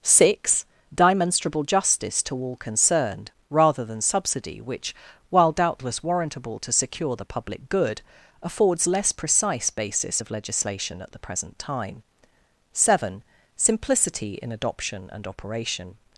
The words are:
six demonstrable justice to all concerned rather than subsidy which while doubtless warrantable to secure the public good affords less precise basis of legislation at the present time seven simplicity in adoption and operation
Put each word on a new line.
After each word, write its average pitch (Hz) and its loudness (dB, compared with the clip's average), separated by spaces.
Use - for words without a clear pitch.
six - 4
demonstrable 175 4
justice - 0
to - -4
all 127 -6
concerned 107 0
rather 151 4
than 110 -8
subsidy 110 -2
which 117 -8
while 170 6
doubtless 147 -2
warrantable 151 -4
to - -6
secure 131 -2
the 101 -10
public - -8
good 151 0
affords 175 2
less 185 2
precise - 0
basis - -4
of 110 -8
legislation 101 -4
at - -14
the - -20
present - -10
time 123 -8
seven 107 2
simplicity 214 0
in 120 -8
adoption 107 -6
and 98 -10
operation 98 -8